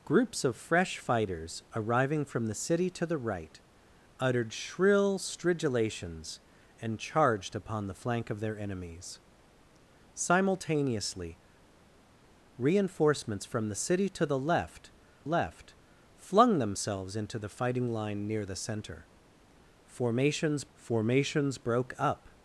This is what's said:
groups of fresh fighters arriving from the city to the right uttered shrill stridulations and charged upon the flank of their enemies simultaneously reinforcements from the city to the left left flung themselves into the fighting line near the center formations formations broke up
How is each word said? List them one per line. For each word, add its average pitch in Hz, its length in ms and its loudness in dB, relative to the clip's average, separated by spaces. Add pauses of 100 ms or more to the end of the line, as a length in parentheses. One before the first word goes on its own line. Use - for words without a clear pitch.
groups 214 400 2
of 123 140 2
fresh 175 400 0
fighters 95 640 -2 (140)
arriving 127 500 2
from 120 220 -2
the 107 80 -4
city 175 340 0
to - 160 -4
the 160 140 -2
right 98 420 -6 (580)
uttered 123 320 2
shrill 202 680 2
stridulations 117 1200 -2 (420)
and 110 180 -4
charged 120 560 0
upon 107 320 -6
the 95 60 -6
flank 117 360 -4
of 110 100 -4
their 107 180 -4
enemies 92 600 -8 (960)
simultaneously 143 1300 0 (1200)
reinforcements 151 880 2
from 110 220 -2
the 101 80 -4
city 185 340 0
to - 160 -2
the 143 140 -2
left 135 520 -2 (320)
left 139 520 -4 (400)
flung 208 440 6
themselves 98 560 -2
into 110 240 -6
the 104 100 -8
fighting 123 440 -2
line 104 340 -4
near 107 180 -2
the 95 100 -8
center 104 520 -8 (760)
formations 135 880 0
formations 131 840 2
broke 123 400 0
up 135 320 -2 (140)